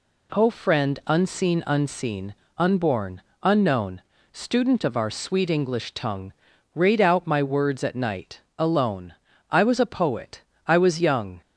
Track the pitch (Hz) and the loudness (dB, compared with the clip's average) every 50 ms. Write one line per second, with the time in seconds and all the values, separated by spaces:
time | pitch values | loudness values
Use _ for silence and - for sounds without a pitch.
0 | _ _ _ _ _ _ - 196 220 233 - - - 196 165 147 139 139 143 - | _ _ _ _ _ _ 0 2 2 0 0 -2 0 2 2 2 2 0 -2 -4
1 | _ - 156 170 185 180 - - 190 180 170 170 - - 143 143 147 139 - - | _ 0 2 2 2 0 -2 -2 0 0 0 0 0 0 0 0 0 -2 -4 -6
2 | - 120 104 95 95 101 - _ _ _ _ - 170 180 196 185 170 156 131 110 | -6 -6 -6 -6 -8 -10 -14 _ _ _ _ -2 0 0 0 2 2 0 0 0
3 | 101 92 92 95 _ _ _ _ - 185 208 208 202 175 139 120 104 95 92 92 | -2 -6 -10 -14 _ _ _ _ 0 2 4 4 4 4 2 2 0 -4 -8 -12
4 | _ _ _ _ _ _ _ - - - - 247 247 254 262 220 - 135 117 123 | _ _ _ _ _ _ _ -18 -8 -2 0 0 2 2 0 2 0 -2 0 -2
5 | 110 107 - - - - 185 190 185 170 165 151 143 123 127 113 - - _ - | -2 -2 -4 -8 -6 -2 -2 -2 0 0 0 -2 0 -2 -4 -6 -6 -8 _ -6
6 | - 113 101 95 95 98 _ _ _ _ _ _ _ _ _ 147 175 196 226 214 | -6 -6 -4 -6 -8 -12 _ _ _ _ _ _ _ _ _ 0 2 2 4 4
7 | 202 175 175 185 - 160 151 147 139 139 139 143 143 143 139 127 - 117 - 123 | 4 4 4 2 0 0 0 0 0 0 0 0 0 0 -2 -2 -4 -4 -4 -2
8 | 127 113 101 92 - _ - - _ _ _ - 160 165 165 151 127 113 101 92 | -4 -2 -4 -6 -10 _ -20 -20 _ _ _ -4 -2 0 2 0 0 0 -4 -6
9 | 90 87 - _ _ _ _ _ _ _ - 165 208 233 247 - 240 - - - | -12 -16 -20 _ _ _ _ _ _ _ 2 2 4 4 2 0 0 -2 0 -2
10 | 180 151 117 - - _ - - _ _ _ _ _ - 165 175 180 185 156 165 | -2 0 0 -4 -10 _ -20 -20 _ _ _ _ _ 2 4 6 6 4 2 2
11 | 170 156 139 120 104 95 90 90 _ _ _ | 0 2 2 0 -4 -6 -12 -16 _ _ _